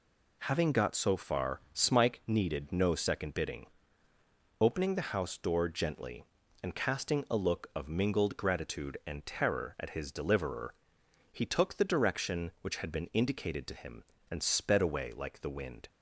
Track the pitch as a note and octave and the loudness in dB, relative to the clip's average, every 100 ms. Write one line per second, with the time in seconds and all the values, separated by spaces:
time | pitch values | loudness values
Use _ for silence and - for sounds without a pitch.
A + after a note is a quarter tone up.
0 | _ _ _ _ - C#3 E3 B2+ G#2 - | _ _ _ _ 0 2 4 4 2 2
1 | G#2 F#2+ - C#2+ C2 C2 - - - B2+ | 2 0 0 0 0 -4 -8 -2 4 6
2 | A#2+ - - A2 F2+ D2 D2 F2+ F#2 D#2+ | 4 2 0 2 2 0 -2 2 4 4
3 | - D#2+ D2+ D#2+ D#2+ A#1 - _ _ _ | 0 -2 -2 -2 -2 -4 -14 _ _ _
4 | _ _ _ _ _ _ A2+ F#3 F#3+ F#3 | _ _ _ _ _ _ 4 4 0 0
5 | - G2+ F2+ - F2+ E2+ E2+ - D#2+ C#2+ | -2 -2 -2 -4 0 2 0 0 -4 -2
6 | B1+ A#1+ - _ _ - F#2 - - C3+ | -10 -10 -18 _ _ -10 -8 -2 -2 -2
7 | - D3 C3+ A2 F2+ E2+ - D#2 C#2+ E2 | 0 -2 0 0 2 0 -4 -8 -4 0
8 | G#2 G#2 G#2 - F#2+ F2 D#2+ - C#2 - | 2 4 2 2 0 0 -4 -6 -6 -8
9 | - D2 - - C3+ C2+ B1 - - D#2+ | -8 -10 -8 -2 0 0 -6 -8 -8 -6
10 | C#2+ D2+ D2+ G#2 D2+ A#1 A#1 _ _ _ | -6 -6 2 2 2 -6 -10 _ _ _
11 | _ _ _ - A#2+ - F#3 - G3 E3+ | _ _ _ -6 -2 0 0 0 0 2
12 | G#2+ - - F2 E2+ - - - E2 D#2 | 2 0 -4 -2 -4 -6 -8 -6 -4 -4
13 | E2+ A2 A#2+ - F2 D2 C2 - C2 A1+ | -2 0 0 -2 -4 -6 -8 -12 -12 -14
14 | - _ _ E2 - - - G2+ F2 C#2+ | -20 _ _ -4 0 -2 4 4 4 0
15 | B1 A#1 C#2 - D2 C#2 C2 A#1 - _ | -6 -6 -8 -6 -8 -6 -8 -12 -18 _